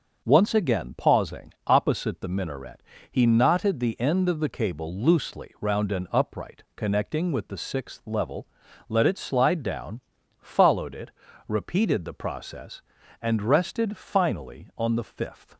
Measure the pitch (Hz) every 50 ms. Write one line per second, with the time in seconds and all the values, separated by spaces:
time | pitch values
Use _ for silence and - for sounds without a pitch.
0 | _ _ _ _ _ 110 127 170 208 - - 220 180 135 117 87 67 62 - -
1 | - 156 135 113 98 80 78 60 50 - _ _ _ - 127 143 - 147 127 -
2 | - 113 92 _ - 87 92 98 92 80 71 69 65 62 57 _ _ _ - -
3 | - _ _ 127 120 117 113 117 123 143 175 180 - 208 180 123 123 117 110 -
4 | 117 139 175 190 185 180 170 151 156 139 - - 117 95 80 73 80 82 90 98
5 | 113 151 175 151 - - - - 67 - _ _ - 104 101 104 104 95 104 90
6 | 92 - - 123 143 _ - - 62 - - - - _ _ - 110 101 101 104
7 | 107 _ - 156 175 180 151 113 - - 98 90 - - - 135 131 - - -
8 | _ 107 110 110 98 67 69 92 - _ _ _ _ - - - - _ 107 113
9 | 117 160 190 - - - 135 123 127 151 185 165 117 101 80 64 60 76 107 127
10 | _ _ _ _ _ _ _ _ _ - - - 190 160 120 92 78 71 65 69
11 | - - _ _ _ - - - _ - 104 104 - - - 190 220 185 135 101
12 | 82 85 78 _ - 95 69 67 - - - 65 67 - - - _ _ _ _
13 | _ - - _ - 117 113 107 101 110 135 170 180 - - - 226 202 202 -
14 | - - - 196 180 160 110 78 67 62 62 67 - - _ - 113 117 113 117
15 | 117 - _ - 117 - - - - _ -